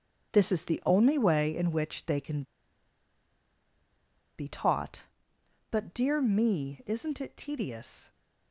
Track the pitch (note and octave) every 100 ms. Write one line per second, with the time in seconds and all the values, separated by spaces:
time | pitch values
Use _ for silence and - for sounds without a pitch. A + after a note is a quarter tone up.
0 | _ _ _ G#3 F#3+ E3+ - D3+ - F#3+
1 | A#3+ D4+ G#3+ D#3 D3+ D#3 F3 D#3+ D3+ -
2 | - C#3+ - D3 C3+ _ _ _ _ _
3 | _ _ _ _ _ _ _ _ _ _
4 | _ _ _ - C#3+ - F#3 C#3+ D3 -
5 | - _ _ _ _ _ _ G#3+ F3+ -
6 | C4 D4+ B3+ G3+ A#3 F3+ C#3 C#3 - A#3
7 | D#4 C#4+ C#4 - - C#4+ D#3+ A2+ - -
8 | - _ _ _ _